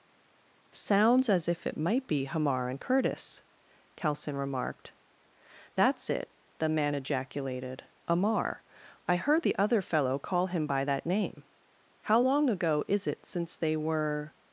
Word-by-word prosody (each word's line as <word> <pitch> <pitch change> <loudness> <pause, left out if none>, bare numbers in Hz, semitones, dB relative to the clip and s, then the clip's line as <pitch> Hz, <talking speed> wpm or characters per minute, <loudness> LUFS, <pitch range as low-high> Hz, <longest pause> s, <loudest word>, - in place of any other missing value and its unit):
"Sounds 230 +5 +4
as 175 -4 +3
if 170 0 -1
it - - -5
might 225 - 0
be 145 -3 0
Hamar 135 -3 0
and 130 +2 -5
Curtis," 260 0 -1 0.5
Kelson 150 -2 -2
remarked. 140 -2 -4 0.8
"That's - - +2
it!" - - -3 0.2
the 160 - +1
man 150 -2 +1
ejaculated. 130 -2 -4 0.2
"'Amar. 190 +6 +1 0.4
I 180 - +4
heard 300 - +2
the - - +1
other 210 +2 +4
fellow 140 -7 +1
call 180 +5 0
him 170 -4 -1
by 135 -1 0
that 140 -1 -1
name." 190 +5 -1 0.6
"How 225 +2 +4
long 265 +2 +4
ago 165 -7 +1
is 200 0 +1
it - - -3
since 170 -2 -3
they 155 -1 0
were 155 -1 -2
160 Hz, 145 wpm, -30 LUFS, 140-200 Hz, 0.8 s, Sounds